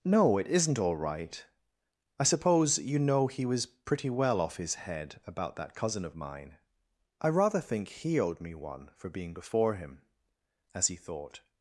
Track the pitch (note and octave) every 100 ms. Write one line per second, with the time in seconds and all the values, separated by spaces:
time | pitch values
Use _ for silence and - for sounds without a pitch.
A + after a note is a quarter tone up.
0 | F3+ G#3+ E3+ G2 - F3 D#3+ B2 F2+ D#2+
1 | D#2 D#2 E2 - - _ _ _ _ _
2 | _ - C#3 D#3 F3+ E3+ D#3 - B2+ D3
3 | C#3+ C#3 C3+ C3+ B2 B2 - _ - D3
4 | C#3 B2 C3 G#2 E2 - E2+ - - D#2+
5 | D2+ - - F#2 F2 - D2+ - A2+ G#2+
6 | E2+ D#2+ C#2+ C#2+ C#2+ - _ _ _ _
7 | _ _ D#3+ E3 G#3 G3+ - A2 F#2+ -
8 | D#3 D#3 F2+ E2 E2+ D#2+ D2 C#2 C#2 _
9 | F#2+ F#2 F2 E2+ - A2 A2 G2+ D2+ C2+
10 | _ _ _ _ _ _ _ F#2+ - F2
11 | - D#2+ C#2+ - _ _